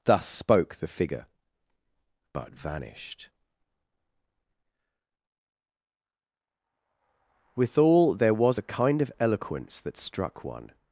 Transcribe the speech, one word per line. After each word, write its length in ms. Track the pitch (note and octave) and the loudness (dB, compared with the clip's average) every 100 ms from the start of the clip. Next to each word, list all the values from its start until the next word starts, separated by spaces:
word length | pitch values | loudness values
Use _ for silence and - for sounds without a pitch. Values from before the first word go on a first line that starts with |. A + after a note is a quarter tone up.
Thus 220 | - G2+ - | 2 2 4
spoke 480 | - - G#2 D#2+ | 2 4 2 2
the 120 | - - | -8 -12
figure; 400 | - E2 C2 - _ _ _ _ _ _ _ _ _ _ | -6 -6 -6 -14 _ _ _ _ _ _ _ _ _ _
but 220 | - A#1+ | -12 -12
vanished. 760 | - D2+ D2+ A#1 - - - - _ _ _ _ _ _ _ _ _ _ _ _ _ _ _ _ _ _ _ _ _ _ _ _ _ _ _ _ _ _ _ _ _ _ _ _ _ _ _ _ _ _ - | -12 -10 -10 -12 -18 -20 -20 -20 _ _ _ _ _ _ _ _ _ _ _ _ _ _ _ _ _ _ _ _ _ _ _ _ _ _ _ _ _ _ _ _ _ _ _ _ _ _ _ _ _ _ -2
"Withal 580 | B2 - D#3 E3+ F3 | 0 4 6 6 4
there 200 | G2 A2+ | 2 2
was 240 | A2 A#2+ A2 | 4 2 2
a 60 | |
kind 400 | - - B2+ D3+ | -6 -2 0 0
of 100 | C#3 - | -4 -2
eloquence 600 | A#2 G#2 - C#2+ A#1+ - | -2 -2 -6 -10 -10 -10
that 180 | - - | -10 -10
struck 460 | - - F2 - | -8 -6 -8 -8
one." 280 | D2 A#1 A1+ _ _ | -14 -12 -18 _ _